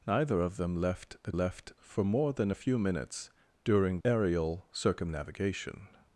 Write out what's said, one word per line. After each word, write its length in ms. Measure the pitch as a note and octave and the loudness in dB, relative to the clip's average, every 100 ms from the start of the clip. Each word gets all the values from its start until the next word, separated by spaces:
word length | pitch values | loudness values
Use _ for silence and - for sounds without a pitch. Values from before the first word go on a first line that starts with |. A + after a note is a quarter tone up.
| - | 0
Neither 340 | A2 D3+ F#2+ | 0 2 2
of 160 | F2 F#2+ | 0 0
them 180 | F2 | -2
left 460 | F2 F2+ F2+ - - | 0 -2 -2 -10 -12
the 80 | - | -6
left 460 | E2+ F2+ - - - | -2 -2 -4 -18 -20
for 220 | - - | -6 -2
more 300 | G2 A#2+ D3 | 0 2 0
than 160 | C3 G2+ | 0 -2
a 40 | |
few 240 | F#2+ - B2 | 0 0 2
minutes 520 | G2 E2+ B1 - - _ _ _ | 2 0 -4 -10 -14 _ _ _
during 360 | - G#2 F#2+ F2+ | 2 4 4 2
aerial 640 | A#2+ A#2 G2 E2+ D#2+ E2+ - | 2 2 4 2 0 -4 -10
circumnavigation. 1200 | - A2 F2+ E2+ D#2 D2 - G2 F#2 - - G2 - _ | -2 0 0 -4 -4 -8 -4 -4 -4 -10 -14 -20 -20 _